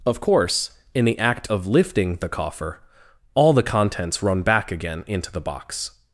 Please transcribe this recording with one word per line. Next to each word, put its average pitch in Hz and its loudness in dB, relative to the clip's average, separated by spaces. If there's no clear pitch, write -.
(Of 120 0
course, - 2
in 123 4
the 117 2
act 120 0
of 95 0
lifting 104 2
the 85 -6
coffer, 78 -8
all 151 6
the 131 4
contents 101 -2
run 95 2
back 110 0
again 82 -8
into 95 -4
the 82 -6
box.) - -10